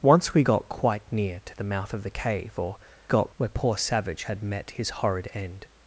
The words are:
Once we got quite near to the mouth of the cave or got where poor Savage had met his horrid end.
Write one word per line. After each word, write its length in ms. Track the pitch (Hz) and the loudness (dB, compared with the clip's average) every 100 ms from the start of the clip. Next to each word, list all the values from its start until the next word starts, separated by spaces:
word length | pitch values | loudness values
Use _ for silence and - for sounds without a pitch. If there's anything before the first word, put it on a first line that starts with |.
Once 300 | 139 170 - | 8 8 6
we 100 | 160 | 4
got 280 | 131 107 - | 4 2 0
quite 340 | - 123 107 - | 0 0 0 -4
near 300 | 113 98 90 | -2 -2 -4
to 100 | - - | -14 -8
the 60 | |
mouth 280 | 101 98 92 | -4 -4 -4
of 120 | 107 | -6
the 60 | 98 | -6
cave 480 | - 120 101 107 - | -4 -2 -4 -4 -6
or 200 | 90 101 - - - | -6 -6 -18 -20 0
got 280 | 113 - - | 2 2 -2
where 120 | 117 | -4
poor 300 | - 123 107 | 0 -2 0
Savage 460 | - 113 101 - | 0 -2 -2 -8
had 180 | - 101 | -8 -6
met 300 | 104 101 - | -4 -6 -8
his 180 | - 113 | -8 -8
horrid 380 | - 107 92 90 | -2 -2 -2 -6
end. 340 | 104 92 95 - _ | -8 -10 -12 -18 _